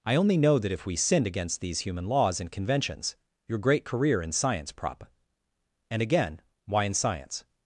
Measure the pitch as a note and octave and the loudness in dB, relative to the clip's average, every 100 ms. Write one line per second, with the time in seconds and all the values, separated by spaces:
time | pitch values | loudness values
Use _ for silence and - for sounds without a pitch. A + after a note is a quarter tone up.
0 | A2 C#3 G3+ F3+ D3 C#3+ G2+ F#2+ G2 F2 | 2 2 4 6 6 4 2 -4 -4 -2
1 | - F3+ G#2 F#2+ E2+ - F2+ E2 - F2+ | 2 2 2 -2 -4 -4 -4 -4 -4 -4
2 | F#2 C3+ G#2 F2+ F2 - G2 C#3 - E2 | -2 2 2 0 -6 -4 0 0 0 -6
3 | - - _ _ - A2+ B2 D3 - A#2+ | -10 -10 _ _ -6 -2 2 2 0 0
4 | D3+ G#2 E2 - C3+ F#2 C#2+ - C#2 - | 2 2 0 -2 0 -2 -6 -8 -8 -8
5 | - _ _ _ _ _ _ _ _ A2+ | -18 _ _ _ _ _ _ _ _ -4
6 | A2+ E3 F#2 D#2+ _ _ - G#2 G2+ F#2+ | 0 0 0 -6 _ _ -2 0 0 0
7 | A#2+ E2 B1+ - _ _ | -2 -2 -8 -14 _ _